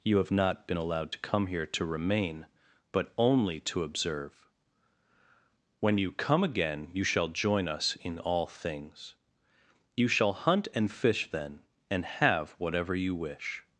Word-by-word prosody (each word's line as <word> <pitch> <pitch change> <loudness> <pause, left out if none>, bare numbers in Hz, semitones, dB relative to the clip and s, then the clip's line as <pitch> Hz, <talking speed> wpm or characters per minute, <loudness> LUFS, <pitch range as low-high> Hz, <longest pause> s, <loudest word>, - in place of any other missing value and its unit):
You 105 -2 +4
have 95 - +1
not 95 -1 +2
been 90 - -1
allowed 80 -2 -3
to - - -6
come 105 -2 0
here 85 -4 -3
to - - -2
remain, 80 0 -1 0.5
but - - 0
only 115 -9 +4
to - - -2
observe. 75 -1 -4 1.3
When 105 -1 +3
you 95 -2 0
come 150 - +2
again, 75 - -1
you 95 - -1
shall 85 -3 +2
join 95 +1 +1
us 75 0 0
in 85 -2 -7
all 85 0 0
things. 75 +1 -9 0.8
You 120 0 +4
shall 105 -3 +4
hunt 170 - +2
and 110 -3 +1
fish - - +1
then, 75 0 -7 0.3
and - - 0
have - - +3
whatever 90 +1 -1
you 95 0 -1
wish. 85 -2 -6
90 Hz, 155 wpm, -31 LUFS, 80-105 Hz, 1.3 s, You